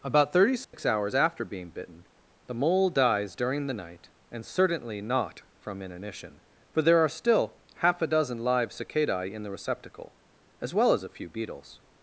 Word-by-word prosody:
About 145 +2 +3
thirty 200 +9 +6
six - - -13
hours 105 +1 0
after 160 +5 +2
being 90 -4 -9
bitten, 85 +1 -13 0.4
the 125 - -7
Mole 180 +9 +3
dies 105 - +2
during 135 +5 -2
the 135 - -2
night 85 -6 -12 0.2
and 115 -1 -9
certainly 165 - 0
not 110 -5 -2 0.2
from 100 -2 -9
inanition, 95 +2 -11 0.3
for 160 - +2
there 165 +1 +6
are 160 - +4
still 215 +10 +2 0.2
half 175 0 +3
a 165 - +2
dozen 155 -7 +1
live 125 0 +1
Cicadae 95 -11 -2
in 110 -1 -9
the 105 - -7
receptacle, 100 - -8 0.5
as - - -6
well - - +5
as - - 0
a - - -8
few - - -11
Beetles. 110 -7 -9
125 Hz, 180 wpm, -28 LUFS, 100-160 Hz, 0.5 s, thirty